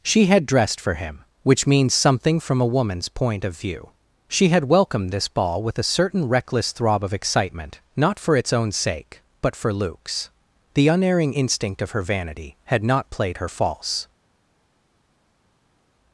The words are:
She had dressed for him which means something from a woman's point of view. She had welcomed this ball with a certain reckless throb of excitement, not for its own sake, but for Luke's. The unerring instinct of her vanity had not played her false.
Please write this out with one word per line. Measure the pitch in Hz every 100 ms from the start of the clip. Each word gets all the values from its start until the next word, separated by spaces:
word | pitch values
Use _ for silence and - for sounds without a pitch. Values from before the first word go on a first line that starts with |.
She | - 220
had | 185 196 147
dressed | 135 107 -
for | -
him | 78 82 76 _ _
which | 135 131
means | 139 139 131
something | - 151 127 160 160
from | - 127
a | 123
woman's | 131 113 90 -
point | - 127 104
of | 98 85
view. | 101 82 - _ _ _ _
She | - 190
had | 175 131
welcomed | 175 196 113 92
this | 98 -
ball | - 92 87
with | 113 117
a | 113
certain | - 185 196 131
reckless | 123 - 123 -
throb | - 113 104
of | 98
excitement, | 98 - 123 92 82 76 - _
not | - 160 208
for | -
its | 139 -
own | 120 113
sake, | - - 78 - - _ _
but | 131
for | - 117
Luke's. | 101 95 - - - - _ _ _ _
The | - 143
unerring | 175 185 180 151
instinct | 139 123 - 107 95
of | 101
her | 110
vanity | 90 98 85 76 76 _
had | - 120
not | 110 131 -
played | - 98 85
her | 87
false. | - 92 76 - - - _ _ _ _ _ _ _ _ _ _ _ _ _ _ _ _ _ _ _ _